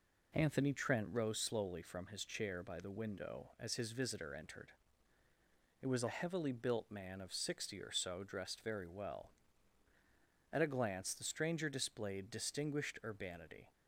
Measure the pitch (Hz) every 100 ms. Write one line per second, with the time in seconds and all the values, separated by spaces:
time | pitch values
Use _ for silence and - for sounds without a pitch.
0 | _ _ _ 147 156 - 143 131 - 123
1 | 104 117 110 107 - 113 98 87 - 90
2 | 92 101 - - 104 90 87 85 101 98
3 | 110 92 - - - - 117 - 113 113
4 | 127 - 76 73 80 - - - _ _
5 | _ _ _ _ _ _ _ _ 135 127
6 | 117 - 175 185 147 120 123 117 - 104
7 | 92 95 92 - - - - 101 - -
8 | 92 90 98 98 92 - 113 107 85 95
9 | 95 53 - - _ _ - _ _ -
10 | _ - _ _ _ 143 156 127 113 92
11 | 95 - - - 160 165 156 135 - -
12 | 104 98 98 110 - - 147 147 143 -
13 | 110 101 95 87 78 - - _